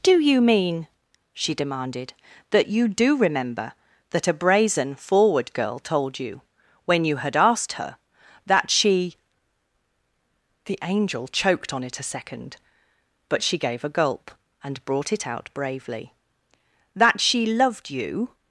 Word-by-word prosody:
"Do 370 -2 +7
you 285 -5 +5
mean," 180 -9 +3 0.5
she 160 - -2
demanded, 130 -3 -6 0.4
"that 210 - +4
you 230 +3 +1
do 235 +7 +3
remember 135 - -1 0.4
that 170 +1 -2
a 175 - +4
brazen, 185 -4 +2
forward 200 +9 +2
girl - - -4
told 140 -4 -3
you, 130 - -9 0.4
when 170 -2 +3
you 150 -2 0
had 145 +1 -5
asked 225 +9 +4
her, - - -9 0.5
that - - +3
she" 185 -5 +3 1.5
the 195 - -6
Angel 190 - -2
choked 180 +3 0
on 130 -1 -5
it 125 0 -9
a - - -11
second, - - -10 0.7
but - - 0
she - - +1
gave 120 +2 -4
a 150 - -4
gulp 145 - -2 0.3
and 140 -2 -10
brought 140 +8 -3
it 215 - -3
out 120 -1 -8
bravely 130 -2 -8 0.8
"that 230 +1 +5
she 240 -2 +4
loved 230 - 0
you?" 195 - -5
175 Hz, 145 wpm, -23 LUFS, 135-215 Hz, 1.5 s, Do